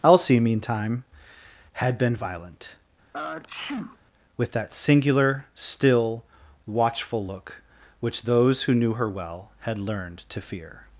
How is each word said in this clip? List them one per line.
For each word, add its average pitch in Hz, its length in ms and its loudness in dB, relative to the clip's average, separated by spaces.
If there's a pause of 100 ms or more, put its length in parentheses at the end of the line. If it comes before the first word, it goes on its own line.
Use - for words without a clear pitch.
Elsie 151 360 6
meantime 113 640 -2 (680)
had 127 240 -2
been 120 180 0
violent, 90 560 -10 (1700)
with 120 140 -2
that 107 200 -4
singular, 139 840 2
still, 117 720 0 (420)
watchful 113 600 -2
look 95 380 -14 (380)
which 117 220 -4
those 120 400 4
who 131 120 2
knew 117 200 2
her 117 140 -2
well 92 420 -10 (100)
had 110 180 -6
learned 98 500 -8
to - 120 -10
fear. 82 460 -14 (140)